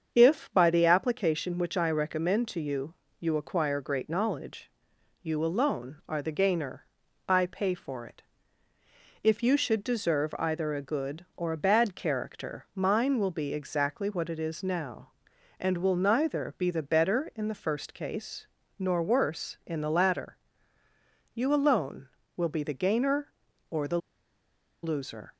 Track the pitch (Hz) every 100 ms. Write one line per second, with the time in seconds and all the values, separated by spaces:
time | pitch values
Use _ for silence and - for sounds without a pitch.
0 | _ 240 240 311 - 190 170 170 165 185
1 | 247 240 175 156 - 175 175 190 165 156
2 | 151 160 165 214 233 170 147 139 143 -
3 | _ _ 165 156 - 175 151 143 139 139
4 | - 170 220 147 135 - - _ _ _
5 | _ _ 165 156 165 190 277 147 127 147
6 | - 151 143 151 196 175 139 135 _ _
7 | _ _ - 185 185 - 196 180 - 131
8 | 117 - _ _ _ _ _ _ _ _
9 | - _ 220 214 233 285 - 220 214 240
10 | - 147 151 - 160 160 151 147 143 147
11 | 135 156 - - 170 160 190 220 226 -
12 | 165 135 - - 131 - - 190 190 214
13 | 269 262 196 165 147 151 143 147 143 -
14 | 202 196 165 160 160 160 185 180 139 -
15 | 135 _ _ _ _ _ 190 175 185 180
16 | 196 233 311 156 135 - 180 160 143 160
17 | 170 233 320 - 214 214 - 147 - -
18 | 160 226 - - - _ _ - 185 175
19 | 170 254 156 165 - - - 165 151 165
20 | 185 170 - - _ _ _ _ _ _
21 | _ _ _ - 262 294 285 214 135 127
22 | 131 _ _ - 170 156 147 131 185 226
23 | 269 285 285 _ _ _ _ 160 143 170
24 | _ _ _ _ _ _ _ _ 165 147
25 | 135 113 104